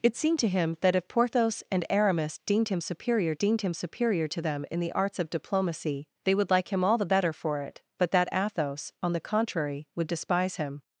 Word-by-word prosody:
It 235 -1 +5
seemed 320 +3 +1
to 230 - +3
him 170 -4 0
that 185 -1 +4
if 180 -1 0
Porthos 235 -2 +2
and 185 -4 0
Aramis 185 -7 +2
deemed 215 +2 +2
him 185 -3 0
superior 175 0 -1
deemed 220 +2 +2
him 185 -3 0
superior 175 -1 -1
to 165 +2 -4
them 145 -3 -2
in 170 - -3
the 170 0 -2
arts 200 0 -1
of 165 -3 -1
diplomacy, 165 -5 -2 0.2
they 190 0 +4
would 200 -2 +1
like 185 +2 +3
him 185 -1 +1
all 220 +5 +5
the 205 - 0
better 185 -2 +3
for 150 -2 -3
it; 140 - -11 0.2
but 180 -2 +1
that 180 -1 +4
Athos, 165 -8 -2
on 175 -1 0
the 170 - 0
contrary, 155 -10 -2
would 165 -2 -1
despise 180 +2 -1
him. 145 -2 -5
180 Hz, 220 wpm, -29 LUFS, 160-205 Hz, 0.2 s, It